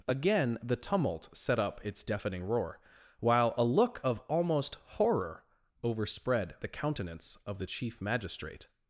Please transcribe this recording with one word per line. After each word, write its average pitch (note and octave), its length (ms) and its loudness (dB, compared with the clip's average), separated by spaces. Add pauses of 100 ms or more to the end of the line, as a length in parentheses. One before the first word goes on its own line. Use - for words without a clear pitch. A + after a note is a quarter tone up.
Again C3+ 540 2
the B2 140 2
tumult A#2+ 600 -2
set A#2+ 240 2
up - 260 -2
its G#2 180 -6
deafening G2 400 -4
roar, G2 380 -2 (380)
while A#2 380 4
a A#2+ 60 4
look F3 400 4
of B2 180 0
almost D#3+ 540 0
horror B2+ 720 0 (380)
overspread A2 760 0
the - 80 -6
countenance G2 680 -4 (100)
of G2+ 120 -6
the F#2+ 100 -4
Chief - 360 -6
Magistrate. G2+ 680 -4 (220)